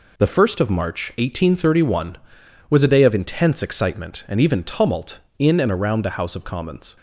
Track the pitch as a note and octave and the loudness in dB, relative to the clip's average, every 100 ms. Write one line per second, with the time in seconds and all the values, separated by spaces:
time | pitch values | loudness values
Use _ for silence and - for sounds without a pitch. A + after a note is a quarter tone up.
0 | _ _ G2+ - A3 - A#2+ F2+ E2+ - | _ _ 0 4 2 2 0 0 -2 -6
1 | - - A#2+ - F#3 F3+ D#3+ D#3+ D3+ E2+ | -10 -4 -4 2 2 4 2 2 2 0
2 | E2+ - - - - - _ D3 C#3 C#3 | -4 -12 -20 -20 -20 -20 _ 2 4 6
3 | C3 G#2 F#2 - E3+ C#3 F#2+ - F#2+ F#2+ | 4 2 -4 -2 0 0 -4 -2 -4 -4
4 | E2+ - - G2 D3 G2+ E2+ - G#3 E2 | -12 -14 -6 0 2 0 -4 0 0 0
5 | - - _ _ C#3+ E3+ B2+ F#2 G#2 A2 | -8 -18 _ _ 0 2 0 -2 -2 -2
6 | G2 - F2 F2+ - F2 D#2+ B1 - - | -4 -4 -6 -6 -8 -8 -10 -14 -18 -20